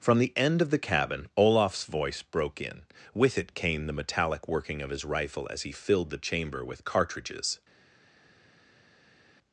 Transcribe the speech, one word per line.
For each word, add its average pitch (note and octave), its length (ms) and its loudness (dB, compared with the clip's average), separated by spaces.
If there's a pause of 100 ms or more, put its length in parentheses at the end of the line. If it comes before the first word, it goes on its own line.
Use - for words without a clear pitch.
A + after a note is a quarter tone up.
From A#2+ 160 6
the B2 180 2
end D#3+ 280 4
of D3 80 0
the - 80 2
cabin C#2+ 480 -2 (100)
Olaf's G#2+ 460 6
voice C#2+ 400 -4
broke D2+ 360 -2
in. - 260 -10 (280)
With A#2+ 240 4
it F2+ 160 -4
came D#2+ 320 -2
the D2+ 80 -4
metallic D2+ 540 -2
working D#2 340 -2
of C#2 80 -8
his C#2+ 160 -6
rifle D2 460 -4
as C2 100 -8
he C#2+ 100 -8
filled F2 380 0
the C#2+ 80 -6
chamber C#2+ 480 -4
with - 200 -10
cartridges. - 760 -2 (1900)